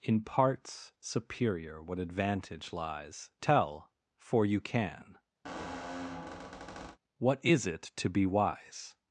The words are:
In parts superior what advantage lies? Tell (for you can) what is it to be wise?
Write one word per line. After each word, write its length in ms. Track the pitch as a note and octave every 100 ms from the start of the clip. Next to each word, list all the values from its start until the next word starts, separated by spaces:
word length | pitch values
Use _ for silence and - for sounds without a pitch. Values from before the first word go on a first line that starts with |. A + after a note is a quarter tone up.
In 180 | - A2
parts 720 | A2 - C3 C3 - - - _
superior 800 | - A#2+ - - A#2 F2 D#2+ D#2
what 180 | D#2+ F2+
advantage 720 | F2 F2+ G2+ G2+ - E2 -
lies? 600 | F2 D#2+ D2 D2 - - _
Tell 480 | - C#3+ D2+ D2+ - _ _ _
(for 300 | - A#2+ G#2
you 160 | G2+
can) 560 | - A#2+ F#2+ - - - _ _ - - - - - C4 C4 C4 C4 C4+ - - - - - - _ _
what 180 | A#2+ C#3
is 240 | - D#3+ G2
it 240 | D#2+ - -
to 120 | G2+
be 160 | F#2+ F#2+
wise? 720 | G2+ G2 - - - - _ _